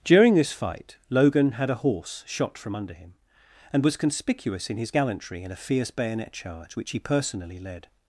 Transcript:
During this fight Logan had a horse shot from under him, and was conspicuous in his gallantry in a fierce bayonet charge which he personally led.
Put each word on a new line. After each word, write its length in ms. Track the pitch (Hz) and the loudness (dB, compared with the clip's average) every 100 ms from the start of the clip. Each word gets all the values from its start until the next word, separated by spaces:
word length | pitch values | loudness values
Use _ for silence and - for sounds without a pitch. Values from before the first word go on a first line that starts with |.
During 300 | - 175 233 | 8 8 8
this 180 | 185 143 | 6 2
fight 460 | - 95 80 - - _ | -4 -8 -8 -16 -20 _
Logan 420 | 127 143 147 139 | 4 6 6 2
had 160 | 110 135 | 0 -4
a 160 | 123 | 0
horse 380 | 139 92 - - | 0 -2 -8 -16
shot 320 | - - 127 - | -12 -6 -4 -6
from 180 | 110 | -10
under 200 | 104 98 | -8 -8
him, 220 | 85 87 _ _ _ _ _ - | -12 -20 _ _ _ _ _ -2
and 100 | 143 | 2
was 140 | 147 147 | 2 2
conspicuous 720 | 151 - - 254 117 95 - | -2 -2 -4 -2 -4 -6 -6
in 80 | 107 | -6
his 140 | 117 | -2
gallantry 540 | 151 135 95 - 90 | 0 0 -4 -8 -12
in 80 | 92 | -10
a 60 | 90 | -12
fierce 340 | - 131 120 | -2 0 0
bayonet 420 | - 117 113 - | -4 -4 -4 -8
charge 440 | - 95 85 - | -12 -12 -12 -12
which 160 | - - | -10 -8
he 80 | 113 | -8
personally 640 | - 143 135 101 85 90 | -2 -2 -2 -8 -10 -12
led. 260 | 95 87 - _ | -12 -14 -18 _